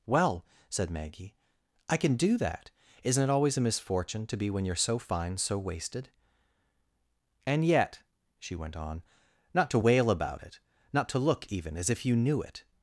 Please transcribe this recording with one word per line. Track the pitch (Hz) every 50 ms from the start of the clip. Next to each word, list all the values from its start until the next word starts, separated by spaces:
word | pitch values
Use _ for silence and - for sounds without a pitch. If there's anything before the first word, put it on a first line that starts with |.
| _
"Well," | 107 120 151 180 160 95 87 - _ _ - _ _
said | - - 95 82
Maggie, | 85 78 78 78 76 - 92 98 _ _ _ _ _ _ _ _ _ _ _
"I | - 160
can | 160 - 156 127
do | 120 160 202 233
that. | 233 135 85 - - - - _ _ _ _ - - -
Isn't | 127 123 135 135
it | 135
always | 139 139 147 147 131
a | 135
misfortune | 123 117 107 - - - 95 90 87 - - 107 110
to | - -
be | 104 104 104
when | 98 98 95
you're | 92 87
so | - - - 117 120
fine | - - 92 85 85 90 92
so | 92 - - 101
wasted? | 101 95 95 85 85 - - - 123 131 - _ _ _ _ _ _ _ _ _ _ _ _ _ _ _ _ _ _ _ _ _ _ _ _ _ _ _
And | 127 143 156 160
yet," | 165 165 139 104 - - - _ _ _ _ _ _ _ _
she | - - 90
went | 82 80 78 80
on, | 82 78 78 80 85 - _ _ _ _ _ _ _ _ _ -
"not | 175 170 -
to | -
wail | 117 107 117 123 131 123 113
about | 101 80 80 71 69 -
it, | - 80 - - _ _ _ _ _ _
not | - 143 131 -
to | - 131
look | 131 160 135 - - -
even | 104 92 82 80 78
as | 85 90 104
if | 117 - -
you | 127 120
knew | 117 117 139 151 117
it?" | - - - - - _ _ _